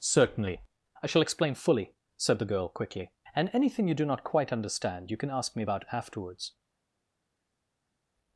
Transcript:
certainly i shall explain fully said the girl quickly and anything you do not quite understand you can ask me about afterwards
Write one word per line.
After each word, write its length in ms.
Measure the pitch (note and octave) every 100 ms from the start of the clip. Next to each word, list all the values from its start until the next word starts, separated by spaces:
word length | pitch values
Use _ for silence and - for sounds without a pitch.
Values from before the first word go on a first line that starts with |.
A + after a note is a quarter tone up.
certainly 600 | - D#3 A#2+ - G2+ F2 - _ _ -
i 40 | -
shall 140 | E3+
explain 320 | D#3+ - D#3
fully 400 | B2+ - C3 - _ _ -
said 220 | - A2+
the 120 | G#2
girl 200 | G2 F2+
quickly 420 | - A2 F#2+ F2+ _ - -
and 140 | F#3
anything 360 | B3 C#4 A3+ F#3+
you 80 | D3+
do 100 | D3+
not 180 | C3+
quite 280 | - D#3 C3+
understand 580 | A#2 G#2 - G#2 F2+ F#2
you 80 | A2
can 140 | C#3+
ask 240 | C3 - -
me 80 |
about 240 | G#2+ G2 -
afterwards 640 | A#2+ - A2 F2+ F#2 - _ _ _ _ _ _ _ _ _ _ _ _ _ _ _ _ _ _